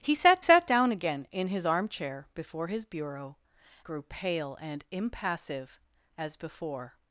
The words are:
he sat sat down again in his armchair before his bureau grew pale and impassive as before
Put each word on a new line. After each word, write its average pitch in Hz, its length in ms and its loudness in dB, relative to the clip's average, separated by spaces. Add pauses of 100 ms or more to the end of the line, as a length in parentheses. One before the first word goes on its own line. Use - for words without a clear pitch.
he 302 120 2
sat 359 260 6
sat 349 280 8
down 247 260 4
again 160 380 -2
in 185 180 -2
his 185 200 -2
armchair 156 680 -2
before 160 340 -8
his 214 160 -4
bureau 143 540 -8 (420)
grew 151 240 -8
pale 160 580 -4
and 151 300 -8
impassive 175 880 -6 (360)
as 156 220 -6
before 143 560 -8 (160)